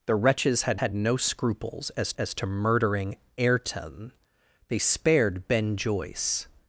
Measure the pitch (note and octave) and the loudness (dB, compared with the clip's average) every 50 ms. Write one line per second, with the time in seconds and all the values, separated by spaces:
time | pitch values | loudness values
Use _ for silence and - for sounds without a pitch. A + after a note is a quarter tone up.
0 | _ - A2 G#2 G#2+ C3 C3 - - C#3 B2 A2 - B2 G#2+ F#2+ B2+ G#2+ G2 G2+ | _ 0 0 4 4 4 2 4 2 0 0 2 0 -2 0 0 -2 -2 0 0
1 | G#2 A2+ B2+ B2+ - - - - - A#2+ G#2+ - - A2+ - - - - - - | 0 0 0 0 -2 -4 -2 0 0 -2 0 -2 -6 -10 -8 -8 -10 -8 -4 -4
2 | G#2+ - - - - - - - - G2 G2 G2+ G2+ G#2+ A2+ A#2 A2+ G#2 G2+ G2+ | -4 -4 -2 -4 -4 -4 -4 -4 -4 -4 -2 0 2 2 4 4 4 2 0 0
3 | G2 F#2+ - _ _ _ _ - B2 B2 B2 B2 _ - - - D#2+ D#2+ - F2 | -2 -4 -8 _ _ _ _ 0 2 4 2 2 _ -4 -8 -8 -10 -10 -12 -12
4 | G#2+ A#2+ _ _ _ _ _ _ _ _ _ _ _ _ B2+ G#2+ - - - - | -14 -16 _ _ _ _ _ _ _ _ _ _ _ _ -2 0 2 0 0 2
5 | _ D#3+ D#3+ D3 A#2 G#2 F2+ F#2 - - B2+ A2 A2 G#2+ G#2 G2+ - A2+ G#2 F#2 | _ 4 6 6 4 2 0 -4 -2 0 0 0 2 0 -2 -2 0 -2 0 -2
6 | D#2+ - - - - - - - - - _ - _ | -2 -6 -8 -6 -4 -4 -4 -4 -6 -10 _ -20 _